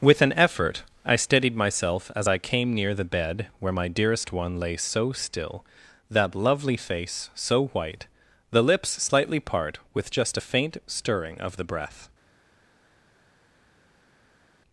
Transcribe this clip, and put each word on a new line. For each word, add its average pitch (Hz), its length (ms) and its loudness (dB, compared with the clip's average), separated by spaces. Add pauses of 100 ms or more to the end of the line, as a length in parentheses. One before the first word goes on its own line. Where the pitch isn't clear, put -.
With 143 220 8
an 135 100 4
effort 123 480 2 (240)
I 120 100 4
steadied 127 400 2
myself 98 600 0
as 104 120 0
I 95 120 4
came 123 360 -2
near 101 220 0
the 98 80 -4
bed 87 440 -4 (120)
where 95 140 -2
my 90 160 -2
dearest 110 420 0
one 87 260 -4
lay 85 200 -4
so 117 340 -2
still - 540 -8 (440)
that 101 260 2
lovely 131 420 0
face - 580 -8
so 131 320 0
white, 82 400 -6 (440)
the 117 100 6
lips 165 280 2
slightly 143 520 0
part 78 380 -4 (140)
with - 160 -4
just - 280 -2
a - 40 -2
faint 143 460 -2
stirring 85 560 -4
of 92 160 -8
the 90 60 -6
breath. 80 460 -8 (2750)